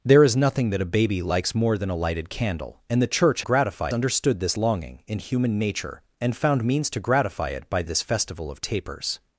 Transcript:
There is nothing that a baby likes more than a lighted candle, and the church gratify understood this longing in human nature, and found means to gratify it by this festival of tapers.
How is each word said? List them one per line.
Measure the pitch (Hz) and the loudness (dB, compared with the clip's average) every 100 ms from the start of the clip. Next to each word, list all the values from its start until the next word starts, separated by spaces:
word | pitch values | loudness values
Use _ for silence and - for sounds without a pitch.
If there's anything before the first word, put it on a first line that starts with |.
There | 123 143 | 8 8
is | 143 | 8
nothing | 120 139 - 117 | 4 0 0 -2
that | 98 | -2
a | 90 | 0
baby | 107 110 92 | 2 2 0
likes | 87 90 92 | 0 -2 0
more | 110 113 104 | 0 0 0
than | 95 | -2
a | |
lighted | 85 85 82 80 | -2 -2 -4 -6
candle, | - 113 80 62 - _ | -4 -4 -4 -8 -14 _
and | 120 | 0
the | 123 | 2
church | - 170 - | 4 2 2
gratify | - 127 117 - 76 | 0 2 2 -2 -4
understood | 117 127 - 143 101 | -2 -2 0 0 0
this | 90 104 | -2 0
longing | 104 98 67 64 - | 0 -2 -6 -14 -8
in | 107 | -8
human | - 127 123 104 | -4 -2 0 0
nature, | 107 98 73 - _ _ | -2 -4 -10 -14 _ _
and | 123 | -4
found | 117 151 135 | 0 0 2
means | 113 139 151 | 0 0 -2
to | - | -4
gratify | 95 131 110 - 73 | 0 2 2 -4 -6
it | 67 - | -6 -4
by | 92 | -4
this | 82 - | -2 -4
festival | - 113 - 80 78 | -2 -4 -4 -6 -10
of | 71 | -10
tapers. | - 104 78 71 - - _ | -6 -6 -6 -10 -10 -10 _